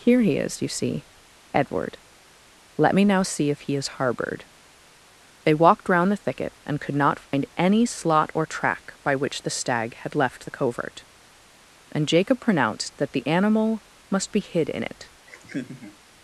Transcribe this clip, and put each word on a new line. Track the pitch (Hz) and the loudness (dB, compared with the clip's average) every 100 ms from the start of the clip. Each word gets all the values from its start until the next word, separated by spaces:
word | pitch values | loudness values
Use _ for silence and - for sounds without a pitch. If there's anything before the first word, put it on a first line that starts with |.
"Here | 240 247 | 4 4
he | 208 127 | 4 2
is, | - - | -2 -4
you | 139 | -6
see, | - 123 151 - - - - - | -4 -4 -4 -10 -20 -20 -20 -2
Edward; | - 139 85 - - - - - - - - - | 0 0 -4 -6 -10 -20 -20 -20 -20 -20 -20 -12
let | - 156 | 0 2
me | 190 | 4
now | 202 190 | 4 2
see | 190 - 147 | 0 -2 -2
if | 143 | -2
he | - | -4
is | 139 135 - | -4 -6 -2
harbored." | 131 - - - - - - - - - - - - - | -2 -2 -6 -8 -14 -20 -20 -20 -20 -20 -20 -20 -20 -2
They | - | 0
walked | 151 165 214 - | 6 6 4 2
round | 175 180 | 2 2
the | 202 | 0
thicket, | - - - - | -4 -6 -8 -8
and | - 147 | -8 -6
could | - | -2
not | 143 143 - | 0 0 0
find | - 139 143 | -4 -4 -2
any | - 180 214 | 0 2 4
slot | 240 - 170 156 160 | 2 -2 2 2 2
or | 160 156 | -2 -4
track | - 135 - - - | -2 -2 -2 -10 -6
by | 151 135 | -2 0
which | 131 - | -2 -4
the | 156 | -6
stag | - - 120 117 | -4 -2 -2 -2
had | - - | -8 -6
left | 147 127 - | 0 0 -2
the | - | -16
covert, | - 135 - - - - - - - - - - - - | -4 -4 -2 -10 -12 -20 -20 -20 -20 -20 -20 -20 -20 -8
and | 151 147 | -4 2
Jacob | 160 202 262 | 2 2 0
pronounced | - 175 113 - - - | 2 2 2 0 -10 -6
that | 143 | -4
the | 160 147 | -2 0
animal | 170 208 220 220 220 - - - | 2 2 2 0 -2 -8 -20 -4
must | 196 - | -4 -2
be | 208 | -4
hid | - 170 147 | -2 -2 -2
in | - | -4
it. | - - - - - - - 143 123 131 104 - - - | -8 -10 -20 -20 -20 -20 -10 -10 -10 -14 -18 -20 -20 -20